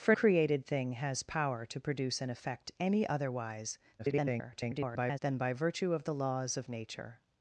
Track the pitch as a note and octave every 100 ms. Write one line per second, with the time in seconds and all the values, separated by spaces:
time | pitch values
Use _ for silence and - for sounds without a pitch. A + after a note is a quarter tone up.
0 | - A3 A3 F3 D#3 C#3+ - C#3+ B2+ A#2+
1 | C#3+ C3 - D#3+ C#3+ A#2+ A#2 C#3+ D3+ C3+
2 | C3 - B2+ A#2+ C#3+ B2 - - F#3 G#3
3 | - C#3+ C#3 B2 A2+ A2 A2 - _ -
4 | B2 C#3+ C#3+ A#2+ A#2+ - A#2+ A#2+ C3 A#2
5 | B2 C#3 C#3+ C3 B2+ B2 E3 - F#3 D#3+
6 | D3 C#3+ C3+ C3 B2+ C#3 B2 A#2 A2 -
7 | A2+ A2+ _ _